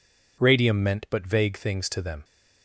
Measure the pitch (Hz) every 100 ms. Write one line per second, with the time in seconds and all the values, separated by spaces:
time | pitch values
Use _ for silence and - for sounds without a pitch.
0 | _ _ _ _ 131 131 120 101 98 101
1 | - 110 90 110 104 98 110 95 - -
2 | 90 76 - _ _ _